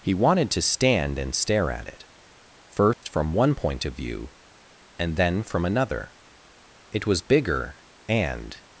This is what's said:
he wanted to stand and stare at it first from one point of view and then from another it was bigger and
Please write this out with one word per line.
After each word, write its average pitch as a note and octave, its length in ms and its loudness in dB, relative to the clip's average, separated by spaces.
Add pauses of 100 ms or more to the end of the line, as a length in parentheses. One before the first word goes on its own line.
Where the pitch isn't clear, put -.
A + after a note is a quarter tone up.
he F#2+ 140 0
wanted C3+ 360 2
to F2+ 120 -2
stand D#2 560 0
and C2+ 160 -6
stare G#2 340 0
at A#1 180 -8
it - 200 -18 (600)
first G#2 400 2
from D#2 260 0
one B2+ 200 2
point C#2 320 -4
of C2+ 80 -4
view A#1 380 -8 (680)
and E2+ 180 -2
then F2+ 280 2
from F#2 200 -2
another F#2+ 500 -2 (800)
it G#2+ 140 -4
was G2 160 2
bigger D#2+ 560 0 (300)
and C2 540 -2 (200)